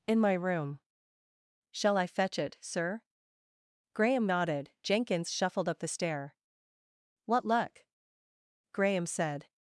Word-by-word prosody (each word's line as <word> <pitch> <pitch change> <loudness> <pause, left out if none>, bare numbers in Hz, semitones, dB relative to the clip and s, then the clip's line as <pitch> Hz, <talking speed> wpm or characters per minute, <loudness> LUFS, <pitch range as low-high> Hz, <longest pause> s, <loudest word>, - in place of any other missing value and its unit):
"In 220 +1 +5
my 205 -3 +5
room. 170 -6 -1 0.9
Shall 205 -1 +3
I 180 -1 +2
fetch 190 +2 -1
it, 145 - -3
sir?" 180 +5 -3 0.9
Graham 230 +2 +4
nodded, 170 -7 0
Jenkins 200 -5 +1
shuffled 185 -1 0
up 165 - -3
the 165 - -5
stair. 150 -4 -3 0.9
"What 245 +3 +2
luck!" 235 - 0 0.9
Graham 195 -3 +2
said. 155 -4 -2
185 Hz, 120 wpm, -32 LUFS, 165-210 Hz, 0.9 s, In